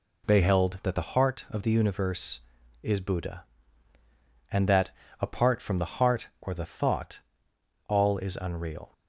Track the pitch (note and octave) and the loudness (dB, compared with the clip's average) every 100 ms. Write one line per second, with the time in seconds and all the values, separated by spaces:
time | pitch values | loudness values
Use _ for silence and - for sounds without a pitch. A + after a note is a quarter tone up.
0 | _ _ - G#2 F2+ F#2+ F#2 F#2 F#2+ F2+ | _ _ 2 4 6 4 2 0 -4 -2
1 | - - C3+ B2+ - G#2 A2+ A2+ G#2+ F#2+ | -2 0 0 -2 -8 -4 0 2 2 0
2 | F#2+ F#2 - - - _ - _ - G2+ | -2 -2 -4 -6 -14 _ -20 _ -2 -2
3 | F#2 F2+ F2+ F2+ - _ _ _ _ _ | 0 -2 -4 -12 -18 _ _ _ _ _
4 | _ _ _ _ _ G2+ G2 F#2+ F#2 _ | _ _ _ _ _ 0 4 4 2 _
5 | - - A#2 - B2+ A#2 - F#2 E2+ - | -20 -8 -6 0 0 0 -2 -2 -2 0
6 | B2+ B2 - _ - E2+ E2 - C#3 D#2 | 0 0 -6 _ -8 -6 -8 -2 0 0
7 | - - _ _ _ _ _ _ - G#2 | -4 -16 _ _ _ _ _ _ -2 2
8 | G2+ G2 F#2+ F#2+ F2+ E2+ E2 D#2 - _ | 2 0 -4 -4 -4 -4 -6 -8 -14 _